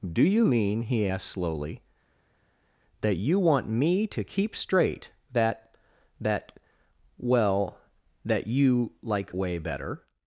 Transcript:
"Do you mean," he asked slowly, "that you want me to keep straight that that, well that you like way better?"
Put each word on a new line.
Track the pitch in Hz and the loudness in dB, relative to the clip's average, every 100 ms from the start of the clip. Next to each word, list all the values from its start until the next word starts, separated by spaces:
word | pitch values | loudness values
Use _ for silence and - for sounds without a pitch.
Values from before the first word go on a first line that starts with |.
"Do | 90 82 | -2 2
you | 170 214 | 4 4
mean," | 214 120 101 107 | 4 4 2 0
he | 110 120 | 0 0
asked | 101 95 - | 0 -2 -6
slowly, | - 87 78 76 110 _ _ _ _ _ _ _ _ _ _ _ _ | -4 -2 -2 -6 -8 _ _ _ _ _ _ _ _ _ _ _ _
"that | 110 90 | -2 0
you | 110 196 | 0 2
want | 175 139 - | 2 2 0
me | 113 156 185 214 | 0 2 0 -2
to | - | -4
keep | - - 214 | -4 -4 -4
straight | - - 185 117 - - _ _ | -6 -2 2 2 -2 -14 _ _
that | 120 113 - _ _ _ _ _ _ | 0 0 0 _ _ _ _ _ _
that, | 107 104 - - _ _ _ _ _ - | -2 -2 -6 -20 _ _ _ _ _ -8
well | 120 123 104 98 101 - _ _ _ _ | 0 2 4 2 -2 -6 _ _ _ _
that | - 107 | -2 -2
you | - 131 135 123 117 _ | 0 2 2 2 -2 _
like | 113 101 98 | -4 -4 -2
way | 92 92 87 | -4 -2 -2
better?" | 80 69 71 156 _ _ | -4 -6 -6 -10 _ _